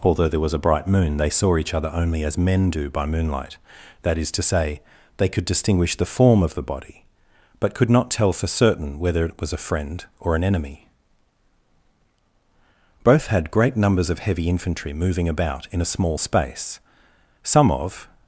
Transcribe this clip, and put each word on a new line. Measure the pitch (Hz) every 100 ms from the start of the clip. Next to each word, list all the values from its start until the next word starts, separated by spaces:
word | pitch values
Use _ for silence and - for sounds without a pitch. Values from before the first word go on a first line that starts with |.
Although | 92 82 80
there | 78
was | 78
a | 78
bright | 82 76 92
moon | 98 82 73
they | 76
saw | - 101 82
each | 80
other | 80 78
only | 82 85 80
as | 76 85
men | 90 95 95
do | 80 71
by | 69
moonlight, | 73 80 80 69 - - _ - - -
that | 85 82
is | 78
to | -
say, | - 90 78 76 _ _ _ -
they | 95
could | -
distinguish | 87 92 - 92 85
the | -
form | 87 - 127 107
of | 82
the | -
body, | 67 67 - - _ _ _ _ _ _
but | 101
could | - 117
not | 120 -
tell | - 104
for | 90 95
certain | - 113 - 73 71
whether | 87 82
it | 82 -
was | 76
a | -
friend | - 80 73 85 - _
or | -
an | 82
enemy. | 95 92 71 69 _ _ _ _ _ _ _ _ _ _ _ _ _ _ _ _ _ _ _ _ _ _
Both | 117 147 -
had | 101 78
great | 107 123
numbers | 113 101 92 90
of | 82
heavy | - 85 82
infantry | 90 92 80 76
moving | 76 92 90 85
about | 78 82 67 -
in | 87
a |
small | 85 - 87
space. | 76 - 95 67 - - - _ _ _ _ _ _
Some | - 151 131
of | 67 85 - - _